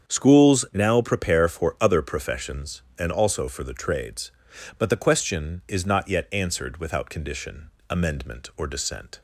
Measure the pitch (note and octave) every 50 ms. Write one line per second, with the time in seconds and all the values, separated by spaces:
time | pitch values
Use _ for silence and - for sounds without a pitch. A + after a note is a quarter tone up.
0 | _ _ - - - C3 C#3+ C#3+ C#3+ C#3+ C#3 B2+ - - - F#2+ G#2 A2 A#2 A#2+
1 | A#2 - B2+ - - - E2+ E2 E2 E2+ - - E2+ D#2+ - _ A2 G#2 F#2 D#2+
2 | C#2+ - - D2+ - - B1 A#1+ - - C2+ C#2+ C#2 - - - _ _ _ -
3 | F2 E2 - G#2 G#2+ G2+ - - C2+ B1+ - - C#2 C2 B1 - - - F2 C#2
4 | A#1 A1 G#1+ - - - _ _ _ _ - - - - - _ A2+ G2 A#2 -
5 | - - D#3 - - - G2+ D#2+ D2+ D#2+ F2 F2+ - - G#2 F#2 F2 G2 G2 F#2+
6 | F#2 G2 F#2+ E2+ D#2+ _ G2 G2+ F#2+ F2 - - B1+ B1+ - D#2 E2 D#2+ - C#2
7 | - - - E2 D2+ D2 - - - - - - D#2 - _ _ _ _ - F2
8 | F2 D#2+ D2 C2+ B1 A#1 A#1 A#1+ - - _ - D#2+ C#2 C2 B1 - - - G1+
9 | G1+ - - -